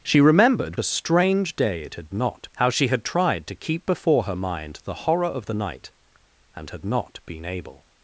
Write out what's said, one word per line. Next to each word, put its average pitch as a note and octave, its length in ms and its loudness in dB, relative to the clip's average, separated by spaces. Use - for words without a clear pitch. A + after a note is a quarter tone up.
She D3 180 4
remembered D#3 560 6
a G#2+ 60 -2
strange F#3 720 0
day F#2 280 0
it C#2+ 120 -12
had D#2 180 -12
not. A2+ 440 -4
How B2 140 4
she C3 180 0
had A#2+ 160 0
tried D3+ 420 0
to - 80 -8
keep - 320 -4
before D3+ 380 2
her F#2 100 -4
mind E2+ 500 -6
the F#2 100 -6
horror F3 320 -2
of C3+ 200 -6
the G#2+ 80 -4
night, F2+ 360 -6
and D#2 160 -12
had E2+ 140 -12
not A2+ 400 -4
been D#2+ 200 -12
able. E2+ 400 -8